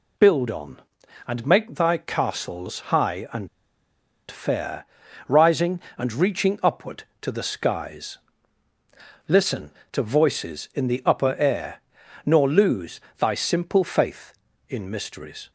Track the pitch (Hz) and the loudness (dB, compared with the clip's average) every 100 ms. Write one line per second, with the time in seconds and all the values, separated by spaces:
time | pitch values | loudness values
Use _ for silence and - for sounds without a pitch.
0 | _ _ 202 151 120 85 73 65 _ _ | _ _ 6 6 -2 -4 -10 -18 _ _
1 | _ - - 123 117 196 220 143 165 170 | _ -18 -8 -6 2 2 2 0 0 0
2 | - - 120 - - 87 92 - - 160 | -2 -2 -2 -4 -10 -10 -10 -12 -2 0
3 | 107 90 113 120 98 _ _ _ _ _ | 0 -4 -8 -8 -10 _ _ _ _ _
4 | _ _ - - - 113 78 76 - _ | _ _ -20 -8 -4 -2 -4 -10 -14 _
5 | - - - 143 165 143 175 180 - - | -20 -20 2 6 6 4 0 -2 -10 -6
6 | 123 110 196 185 196 202 180 - - - | -6 0 0 2 -2 2 0 0 -14 -14
7 | - _ - 113 - - 131 87 76 76 | -18 _ -6 -6 -8 -2 -2 -2 -6 -12
8 | - - _ _ _ _ _ _ _ _ | -16 -18 _ _ _ _ _ _ _ _
9 | - - - 185 - 123 73 _ _ - | -20 -20 2 2 2 -6 -8 _ _ -4
10 | 110 143 156 - 85 78 - - 127 127 | 0 4 2 0 -8 -10 -8 -4 -2 0
11 | - 127 131 - 143 98 73 - _ _ | 0 2 0 0 0 0 -6 -14 _ _
12 | - - - 156 139 165 208 107 85 - | -20 -8 2 4 4 4 4 0 -6 -16
13 | _ _ 113 104 - 170 170 196 180 - | _ _ -2 -2 -2 -2 0 0 2 0
14 | 98 - - _ _ _ _ 123 95 104 | 0 -4 -20 _ _ _ _ -8 -6 -8
15 | - - 76 - - | -10 -12 -14 -16 -18